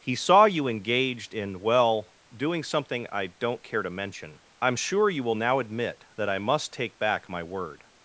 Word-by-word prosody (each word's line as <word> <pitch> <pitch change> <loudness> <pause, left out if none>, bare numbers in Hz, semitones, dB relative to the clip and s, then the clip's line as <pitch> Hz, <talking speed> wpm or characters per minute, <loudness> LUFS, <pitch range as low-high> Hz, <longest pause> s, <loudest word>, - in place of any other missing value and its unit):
He 125 - -2
saw 195 +10 +9
you 160 -10 +1
engaged 120 0 -1
in 100 -4 -6
well, 110 -1 +3 0.2
doing 155 +6 -2
something 135 -6 -3
I 100 -2 -2
don't 120 +7 -5
care - - -3
to - - -6
mention. 100 +2 -9 0.2
I'm 125 -1 +2
sure 205 - +2
you 140 -9 -3
will 115 -1 0
now 120 +4 +2
admit 120 -1 -5
that 105 - -2
I 95 - 0
must 105 +10 0
take 120 -6 -6
back 105 -2 -1
my 85 -2 -6
word." 90 +2 -9
115 Hz, 195 wpm, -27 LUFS, 100-130 Hz, 0.2 s, saw